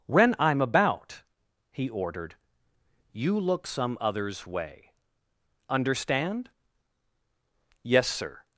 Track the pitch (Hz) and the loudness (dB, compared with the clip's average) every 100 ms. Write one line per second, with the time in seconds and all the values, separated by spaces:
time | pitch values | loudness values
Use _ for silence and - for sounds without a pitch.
0 | - 160 240 226 156 139 131 160 196 90 | 2 4 4 4 2 4 4 4 4 0
1 | - - _ _ _ _ _ - 135 110 | -10 -20 _ _ _ _ _ -8 -6 -4
2 | 87 87 82 - _ _ _ _ _ _ | -6 -6 -12 -14 _ _ _ _ _ _
3 | _ 107 143 208 180 180 - - 123 123 | _ -4 -2 0 0 -2 -4 -4 -4 0
4 | 110 104 101 95 90 90 78 69 _ _ | -2 -2 -6 -8 -8 -6 -6 -12 _ _
5 | _ _ _ _ _ _ - 131 131 131 | _ _ _ _ _ _ -4 -2 0 -2
6 | - 135 165 226 247 _ _ _ _ _ | -2 -2 -2 -6 -10 _ _ _ _ _
7 | _ _ _ _ _ _ _ _ 120 123 | _ _ _ _ _ _ _ _ 4 4
8 | 123 - 82 69 _ | 4 -6 -8 -12 _